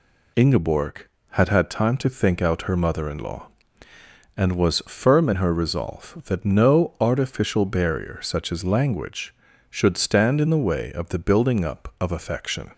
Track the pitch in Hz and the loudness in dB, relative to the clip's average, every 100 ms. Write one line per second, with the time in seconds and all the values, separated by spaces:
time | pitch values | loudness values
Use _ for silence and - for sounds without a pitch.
0 | _ _ _ - 135 120 82 76 73 - | _ _ _ 2 4 4 2 -2 -2 -8
1 | - _ _ - 90 101 82 - 110 131 | -20 _ _ 0 4 4 2 -2 -2 0
2 | 135 - 98 87 87 80 - 90 85 80 | -2 0 0 2 0 -2 -2 0 0 -2
3 | 76 73 52 - - _ _ _ - - | -6 -8 -10 -12 -16 _ _ _ -20 -20
4 | - - _ - 95 87 85 - - - | -20 -20 _ -2 0 2 2 0 -6 0
5 | 127 147 156 90 90 85 80 80 55 - | 4 4 2 0 0 0 -2 -4 -8 -12
6 | - 175 - 90 101 101 120 151 175 _ | -18 -20 -6 -4 2 4 6 4 0 _
7 | 113 127 127 - 104 107 98 95 85 69 | 0 0 -2 -2 -2 0 0 0 -2 -2
8 | 50 - - 82 - 85 90 107 139 90 | -8 -10 -6 -6 -4 -6 0 0 0 -4
9 | 50 - - _ _ _ _ - 104 87 | -8 -10 -14 _ _ _ _ 0 0 0
10 | - 101 113 147 156 160 110 73 57 - | 0 2 2 0 0 0 0 -2 -4 -8
11 | 85 87 - 101 127 117 82 - - _ | -6 -4 2 2 2 0 -2 -6 -16 _
12 | 90 85 - 78 - - 55 | -6 -6 -6 -8 -8 -10 -10